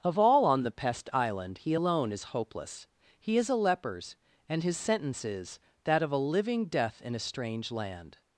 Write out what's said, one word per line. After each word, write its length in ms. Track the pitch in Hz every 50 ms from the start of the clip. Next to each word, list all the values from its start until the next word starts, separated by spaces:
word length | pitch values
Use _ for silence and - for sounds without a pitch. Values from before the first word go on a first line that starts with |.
| -
Of 140 | 180 160
all 280 | 202 208 233 269 285 247
on 180 | 160 135 135 123
the 80 | 117
Pest 380 | - - - 123 120 - - - -
Island 460 | 131 123 113 104 95 92 92 92 -
he 160 | - 156
alone 400 | 156 165 170 180 170 160 127 107
is 220 | 101 98 - - -
hopeless. 520 | 123 110 _ - 85 73 - - - - _ _ _ _ _ _ _
He 180 | _ 220 220
is 120 | 233 240 262
a 80 | 262
lepers, 580 | 233 208 185 180 - - 120 95 87 - - - _ _ _ _ _ _ -
and 140 | 156 165
his 140 | 165 180 170
sentence 480 | - - - 220 208 147 143 123 - -
is 340 | 110 101 95 90 - - - _ _ _ _
that 200 | _ 160 156 160
of 100 | 165 147
a 40 | 143
living 500 | 139 139 143 160 196 202 233 240 233 220
death 360 | 165 165 147 117 110 - -
in 140 | - 123 120
a 20 | 110
strange 540 | - - - 139 123 113 113 113 110 -
land. 460 | 120 113 107 98 92 87 82 78 - _ _ _ _